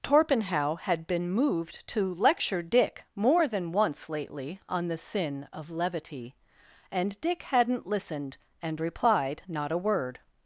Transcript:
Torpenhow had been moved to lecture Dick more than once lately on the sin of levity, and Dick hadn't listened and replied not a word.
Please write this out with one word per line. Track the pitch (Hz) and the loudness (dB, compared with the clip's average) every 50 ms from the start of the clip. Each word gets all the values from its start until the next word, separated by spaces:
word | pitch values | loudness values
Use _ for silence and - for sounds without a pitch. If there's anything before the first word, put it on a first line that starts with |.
| - | 2
Torpenhow | - 277 302 311 - 277 233 208 180 185 151 143 147 165 170 | 6 6 6 6 6 2 2 2 0 0 0 2 0 -2 -2
had | - 202 175 160 160 | 0 0 0 0 0
been | - 180 170 175 175 | -2 -2 0 0 0
moved | 185 220 285 294 196 165 165 - - - - - | 0 2 2 2 2 0 -2 -4 -10 -16 -14 -6
to | - 226 196 185 180 | -2 -2 0 0 0
lecture | 160 208 269 339 - - - 196 175 | 4 4 4 4 4 -2 -2 -2 -2
Dick | 170 170 226 254 196 - - - - _ _ | -2 4 4 4 4 4 -2 -14 -20 _ _
more | 196 202 247 311 349 330 | 0 4 4 4 4 4
than | 247 214 196 175 165 | 2 0 -2 -2 0
once | 170 196 214 170 143 - - - | 2 2 2 2 0 -6 -8 -6
lately | 156 151 143 - - 147 131 139 185 190 _ | -4 -6 -4 -6 -8 -8 -6 -6 -8 -10 _
on | - 185 175 175 | -4 -2 -2 0
the | 170 165 | -2 -4
sin | 160 - - - 208 175 147 139 139 143 - - | -6 -6 -4 -2 -2 -2 -2 -4 -6 -8 -10 -12
of | 170 147 160 | -12 -12 -8
levity, | 165 165 170 185 175 165 - - 156 131 120 123 - _ _ _ _ _ - - - - _ _ | -4 -2 -2 -2 -2 -4 -8 -6 -10 -10 -10 -10 -14 _ _ _ _ _ -20 -20 -20 -20 _ _
and | - 185 180 202 196 _ | -2 -2 -2 -2 -4 _
Dick | - 330 359 339 - | -2 -2 -2 -2 -4
hadn't | - 285 247 240 233 254 233 - | 2 4 4 4 4 0 -2 -2
listened | 180 208 196 - - 160 143 143 135 - - _ _ _ _ | -2 -2 -2 -2 -4 -4 -4 -4 -6 -8 -14 _ _ _ _
and | - 160 160 147 | -6 -6 -4 -2
replied | 160 170 - - - 233 214 160 139 135 151 - - | -4 -4 -2 2 2 4 4 4 2 -2 -4 -6 -8
not | 185 165 151 147 147 | -6 -4 -4 -2 -2
a | 160 | -2
word. | 175 185 214 214 170 131 127 127 - _ _ _ _ _ | 0 0 0 0 0 0 -4 -6 -10 _ _ _ _ _